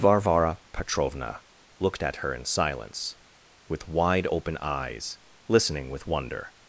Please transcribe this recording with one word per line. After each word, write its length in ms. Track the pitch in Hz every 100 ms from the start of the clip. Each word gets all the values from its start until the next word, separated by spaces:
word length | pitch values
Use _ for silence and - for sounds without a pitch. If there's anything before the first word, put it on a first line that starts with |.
Varvara 560 | 101 104 101 85 82 - -
Petrovna 680 | - - - 69 69 58 - - - - -
looked 220 | 92 -
at 160 | 76 -
her 160 | 69
in 100 | 62
silence, 720 | 60 - 78 65 52 - - - - - - - -
with 180 | 80 -
wide 400 | 80 87 92 90
open 280 | 85 82 78
eyes, 560 | 76 71 64 57 - - - - -
listening 400 | 113 - 73 65
with 180 | 69 -
wonder. 460 | 78 62 - - -